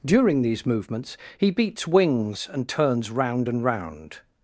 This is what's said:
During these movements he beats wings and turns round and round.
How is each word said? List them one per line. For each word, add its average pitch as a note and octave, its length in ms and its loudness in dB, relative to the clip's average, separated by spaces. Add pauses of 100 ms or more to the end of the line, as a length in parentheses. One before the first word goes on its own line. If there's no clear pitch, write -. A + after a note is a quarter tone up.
During E3+ 380 4
these A2+ 240 0
movements A#2 500 -4 (220)
he G3+ 140 2
beats G#3+ 360 -2
wings C3+ 640 2
and C3 160 -4
turns A#2+ 440 0
round B2 380 -2
and A#2+ 160 -2
round. D#2+ 560 -6 (240)